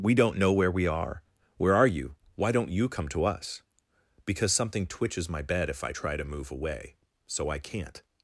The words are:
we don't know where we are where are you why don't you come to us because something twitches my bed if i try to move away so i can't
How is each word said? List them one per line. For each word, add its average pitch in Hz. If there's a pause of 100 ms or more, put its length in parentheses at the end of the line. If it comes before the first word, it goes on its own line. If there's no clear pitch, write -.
we 113
don't 117
know 95
where 95
we 87
are 82 (360)
where 92
are 120
you 78 (200)
why 104
don't 117
you 110
come 80
to 80
us - (640)
because 101
something 107
twitches 90
my 78
bed 82
if 65
i 60
try -
to 73
move 71
away 67 (300)
so 73
i 76
can't - (220)